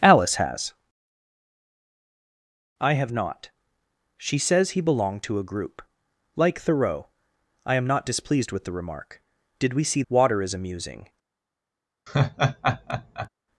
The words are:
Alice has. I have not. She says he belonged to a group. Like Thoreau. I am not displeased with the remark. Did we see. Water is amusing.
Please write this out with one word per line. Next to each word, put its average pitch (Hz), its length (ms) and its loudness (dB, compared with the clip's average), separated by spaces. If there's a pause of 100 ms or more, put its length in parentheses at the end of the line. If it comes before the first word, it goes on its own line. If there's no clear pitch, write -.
Alice 139 320 8
has. 67 380 -4 (2000)
I 135 140 2
have 135 180 0
not. 98 380 -6 (680)
She - 220 -4
says 185 320 2
he 185 100 -2
belonged 107 420 0
to 104 140 -4
a 101 60 -2
group. 95 400 -8 (520)
Like 170 240 0
Thoreau. 117 500 0 (580)
I 131 80 0
am 127 100 0
not 135 220 0
displeased 127 440 -2
with 95 120 -6
the - 80 -10
remark. 87 500 -10 (380)
Did 127 160 0
we 151 80 0
see. 143 260 -2
Water 120 340 4
is 95 100 -4
amusing. 90 600 -10 (2500)